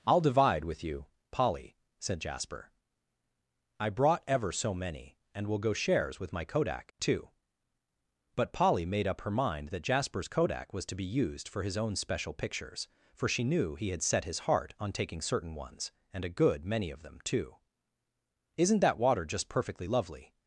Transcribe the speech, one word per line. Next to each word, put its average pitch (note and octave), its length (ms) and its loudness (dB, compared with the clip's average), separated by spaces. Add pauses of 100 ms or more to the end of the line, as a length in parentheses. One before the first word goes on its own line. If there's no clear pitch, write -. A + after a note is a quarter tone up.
"I'll D#3+ 160 8
divide B2+ 440 6
with D#2+ 180 -4
you, C#2+ 220 -4 (240)
Polly," F#2 460 0 (240)
said E2 220 -4
Jasper. B1+ 500 -8 (1080)
"I A2 100 0
brought C#3 380 4
ever A#2 240 2
so G#2 220 -2
many, E2 460 -6 (160)
and G2+ 100 -4
will G#2 140 0
go G#2+ 140 2
shares G2+ 460 0
with F#2 140 -8
my E2+ 100 -2
kodak, E2+ 560 -2
too." - 300 0 (1040)
But A#2+ 160 0
Polly D3+ 340 4
made G2 200 0
up F#2 160 -2
her G#2 100 -4
mind G2 360 0
that E2+ 160 -6
Jasper's B2+ 440 -2
kodak D#2+ 460 -2
was F#2+ 140 -6
to - 80 -8
be F#2+ 80 -4
used F#2 440 -2
for - 140 -6
his F#2+ 160 -4
own G#2+ 180 -2
special - 380 -4
pictures, - 540 -8 (260)
for - 160 -2
she - 140 0
knew A#2+ 320 0
he F2 140 -2
had F2 120 -4
set G2+ 220 2
his E2 160 -6
heart - 400 0
on G#2 140 -4
taking F2 260 -4
certain E2 340 -2
ones, B1+ 380 -10 (220)
and F#2 100 -4
a F2+ 60 -4
good E2+ 340 2
many G2+ 260 -2
of C#2+ 120 -10
them, C#2+ 240 -16
too. D#2 320 -2 (1000)
"Isn't F#3+ 240 4
that C#3 180 4
water A2 280 2
just - 240 -6
perfectly F#2+ 380 -2
lovely F2+ 480 -2 (120)